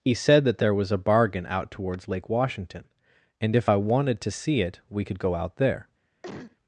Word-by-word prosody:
He 125 Hz, -2 st, +2 dB
said 145 Hz, +6 st, +6 dB
that 120 Hz, -, +2 dB
there 105 Hz, -3 st, +2 dB
was 100 Hz, 0 st, -1 dB
a 100 Hz, -, +2 dB
bargain 105 Hz, -1 st, +2 dB
out 95 Hz, +2 st, -4 dB
towards 90 Hz, -2 st, -8 dB
Lake 95 Hz, -2 st, -6 dB
Washington, 115 Hz, -5 st, -3 dB, 0.6 s
and 110 Hz, +2 st, +1 dB
if 120 Hz, -, +1 dB
I 105 Hz, -2 st, +5 dB
wanted 120 Hz, +3 st, +1 dB
to 105 Hz, -, -4 dB
see 150 Hz, +8 st, -1 dB
it 90 Hz, +3 st, -4 dB
we 100 Hz, -1 st, -4 dB
could 105 Hz, -3 st, -8 dB
go 90 Hz, -2 st, -1 dB
out 85 Hz, -, -6 dB
there. -, -, -1 dB
105 Hz, 205 wpm, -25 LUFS, 95-120 Hz, 0.6 s, said